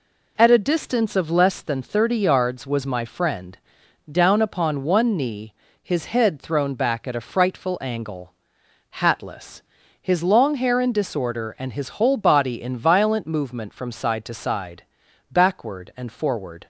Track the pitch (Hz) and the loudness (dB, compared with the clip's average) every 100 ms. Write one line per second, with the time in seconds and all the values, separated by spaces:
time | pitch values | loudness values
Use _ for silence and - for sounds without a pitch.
0 | _ _ _ - 233 240 202 311 - 240 | _ _ _ 4 6 6 4 -2 0 -2
1 | 220 196 156 170 185 - - 135 - 208 | 0 0 2 4 4 2 -4 -4 -2 0
2 | 226 233 190 135 123 127 135 143 135 123 | 0 2 2 2 2 -4 -2 -2 -2 -4
3 | 120 - 170 101 90 - _ _ _ _ | -6 -4 -4 -2 -10 -18 _ _ _ _
4 | - 151 175 214 220 - 160 143 139 202 | -4 2 4 4 0 0 -2 -2 0 2
5 | 240 190 127 104 110 _ _ _ _ 175 | 2 0 -2 -6 -12 _ _ _ _ -4
6 | - 247 220 151 - 156 139 127 127 117 | 0 2 2 0 -2 0 0 -2 -2 -2
7 | - 120 - 190 185 - 185 185 131 117 | -4 -8 -4 0 0 0 -6 -4 -6 -6
8 | 110 92 90 _ _ _ _ _ _ - | -8 -12 -16 _ _ _ _ _ _ 0
9 | 175 - 98 - - - _ _ _ _ | 0 0 -6 -14 -18 -20 _ _ _ _
10 | - 175 175 214 285 277 254 247 254 208 | -2 0 4 4 4 0 0 0 0 -2
11 | 196 151 123 117 110 - 131 110 135 - | -2 -2 -4 -4 -8 -8 -8 -6 -8 0
12 | 240 269 185 147 135 120 127 123 143 185 | 0 2 4 4 2 -4 -6 0 2 4
13 | 214 220 - 160 135 123 104 - 123 - | 4 0 -2 -4 -4 -6 -10 -8 -10 -4
14 | 120 110 104 117 131 107 90 90 _ _ | -4 -4 -6 -8 -4 -4 -6 -16 _ _
15 | _ _ _ 175 185 - 113 92 92 - | _ _ _ 4 4 2 -10 -10 -12 -10
16 | 123 - 151 117 92 85 | -10 -2 -2 -2 -6 -12